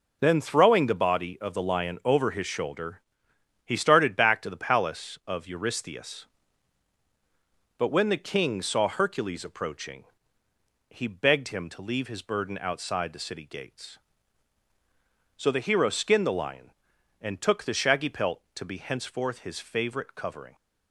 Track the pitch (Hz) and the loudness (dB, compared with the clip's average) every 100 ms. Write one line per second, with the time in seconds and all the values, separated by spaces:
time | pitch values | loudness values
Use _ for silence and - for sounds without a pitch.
0 | _ _ 147 165 - 143 196 220 131 92 | _ _ 4 4 4 8 8 8 4 2
1 | 92 90 90 - 101 92 92 90 87 87 | 2 2 -2 -8 -6 -4 0 0 -2 -2
2 | 120 143 123 92 90 - 76 73 82 95 | 2 2 2 -2 -6 -4 -6 -6 -10 -12
3 | _ _ _ _ _ _ - 117 - 156 | _ _ _ _ _ _ -6 -2 6 6
4 | 143 98 113 110 104 90 - 123 87 - | 6 4 4 2 -4 -10 0 2 2 -4
5 | - - - 90 87 87 107 - - 64 | -14 -14 -6 -6 -6 -4 -4 -4 -8 -12
6 | - - - _ _ _ _ _ _ _ | -14 -16 -18 _ _ _ _ _ _ _
7 | _ _ _ _ _ _ _ _ 120 160 | _ _ _ _ _ _ _ _ 2 2
8 | 214 190 - 196 165 101 - 113 101 - | 2 0 0 0 0 -2 0 2 2 2
9 | 196 - 101 87 87 - 85 73 - 67 | -2 0 -4 -6 -10 -6 -8 -6 -12 -14
10 | - _ _ _ _ _ _ _ _ - | -20 _ _ _ _ _ _ _ _ -8
11 | 120 92 139 151 123 101 85 - 98 127 | -8 2 4 4 0 -8 -8 -10 -4 -4
12 | 123 104 - 104 98 98 92 85 - 92 | -4 -10 -4 -4 -4 -6 -6 -6 -4 -4
13 | 85 80 - 82 76 73 65 - - - | -4 -6 -10 -12 -12 -14 -14 -18 -20 -20
14 | _ _ _ _ _ _ _ _ _ _ | _ _ _ _ _ _ _ _ _ _
15 | _ _ _ _ 143 131 151 208 120 - | _ _ _ _ 0 0 0 2 2 0
16 | - 214 165 92 71 65 62 _ _ _ | 2 4 4 0 -4 -8 -20 _ _ _
17 | _ _ 107 101 - 202 - 110 135 139 | _ _ -8 -2 0 0 -2 0 2 2
18 | 147 - 95 - _ - 87 92 - 131 | 2 0 -2 -2 _ -14 -12 -10 -6 -6
19 | - - 127 120 92 - - 117 117 131 | -4 -4 -4 -6 -12 -12 -6 -4 -2 -6
20 | - - 90 76 64 _ _ _ _ | -10 -8 -8 -8 -18 _ _ _ _